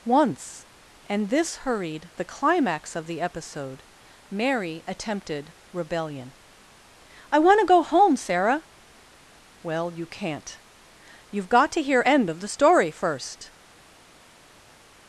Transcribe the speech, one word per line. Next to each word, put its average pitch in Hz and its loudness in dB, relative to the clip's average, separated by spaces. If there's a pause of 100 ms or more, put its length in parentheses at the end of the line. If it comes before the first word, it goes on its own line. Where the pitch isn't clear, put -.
Once, 240 0 (400)
and 208 -2
this 311 0
hurried 180 -6
the 180 -6
climax 277 -2
of 160 -6
the 160 -6
episode, 151 -8 (460)
Mary 196 -4
attempted 175 -8 (180)
rebellion. 160 -8 (960)
"I 294 4
want 359 6
to 427 2
go 349 6
home, 339 4
Sarah." 208 -2 (960)
"Well, 170 -4
you 165 -10
can't. - -10 (680)
You've 202 -6
got 254 4
to 330 -2
hear 262 2
end 247 4
of 160 -6
the 202 -10
story 277 4
first." - -6 (1600)